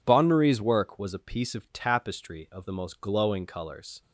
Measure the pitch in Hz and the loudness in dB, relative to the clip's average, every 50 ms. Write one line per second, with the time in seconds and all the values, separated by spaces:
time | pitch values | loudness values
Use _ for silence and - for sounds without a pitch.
0 | _ - 123 135 160 165 165 156 151 147 127 107 101 113 117 107 95 - - - | _ 6 6 6 6 6 4 6 6 4 4 2 2 2 2 2 0 -2 -6 -10
1 | 101 95 92 90 _ - 110 117 123 - - 113 - _ - - - 120 123 120 | -8 -8 -8 -10 _ -8 -6 -6 -6 -6 -8 -12 -12 _ -16 -6 -2 0 0 0
2 | _ 107 95 - - - 85 80 80 _ - 95 90 95 95 92 92 87 - _ | _ -4 -12 -12 -12 -14 -16 -16 -16 _ -16 -14 -10 -8 -6 -6 -8 -8 -10 _
3 | - 101 101 107 107 107 101 92 90 - - 90 82 80 71 69 - - - - | -6 -2 0 0 2 0 0 -4 -6 -8 -10 -10 -10 -10 -12 -14 -16 -18 -20 -20
4 | _ _ | _ _